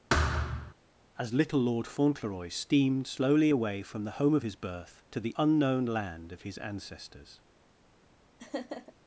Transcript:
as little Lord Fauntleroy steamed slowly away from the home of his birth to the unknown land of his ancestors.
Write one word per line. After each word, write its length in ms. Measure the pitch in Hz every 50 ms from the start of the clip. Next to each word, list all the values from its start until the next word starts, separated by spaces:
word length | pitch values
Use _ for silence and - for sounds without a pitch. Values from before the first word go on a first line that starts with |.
| _ - - 78 76 - 71 73 73 - - 76 - - - _ _ _ _ _ _ _ _ -
as 140 | 127 110
little 280 | 113 139 156 151 156 139
Lord 260 | 123 120 117 117 113
Fauntleroy 600 | - - - 143 147 139 - - 107 98 90 87 85
steamed 580 | - - - _ 151 143 139 131 135 135 131
slowly 440 | - - - 131 135 147 156 156 151
away 340 | 147 123 113 107 101 98
from 200 | 98 - - 110
the 160 | 104 107 - -
home 160 | 143 147 156
of 80 | 147
his 160 | 127 110 98
birth 480 | - - 95 90 90 87 - - - _ _
to 100 | - 123
the 160 | 98 117 -
unknown 480 | - 156 151 156 151 143 131 131 131 127
land 460 | 117 113 110 104 92 82 82 82 82
of 120 | 90 85 -
his 160 | 104 92 -
ancestors. 800 | - 110 101 98 - - - - - - - 76 73 - - - _ _ _ _ _ _ _ _ _ _ _ _ _ _ _ _ _ _ _ _ 233 - - 339 - - 277 247 - - _ _ _